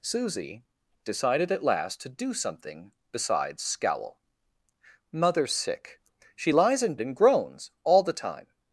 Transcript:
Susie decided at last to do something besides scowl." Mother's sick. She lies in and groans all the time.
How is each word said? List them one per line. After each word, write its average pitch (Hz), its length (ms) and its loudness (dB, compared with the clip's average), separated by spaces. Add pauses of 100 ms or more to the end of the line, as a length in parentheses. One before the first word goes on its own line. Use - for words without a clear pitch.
Susie 117 600 -6 (420)
decided 135 460 0
at - 120 -2
last 92 380 0
to - 80 -12
do 240 240 -8
something 82 580 -10 (200)
besides 76 500 -2
scowl." - 560 -4 (960)
Mother's 165 420 2
sick. - 480 -6 (340)
She - 160 0
lies 208 320 4
in 190 200 0
and 127 140 -4
groans 131 560 2 (140)
all 185 180 6
the 170 100 -2
time. 80 360 -8 (240)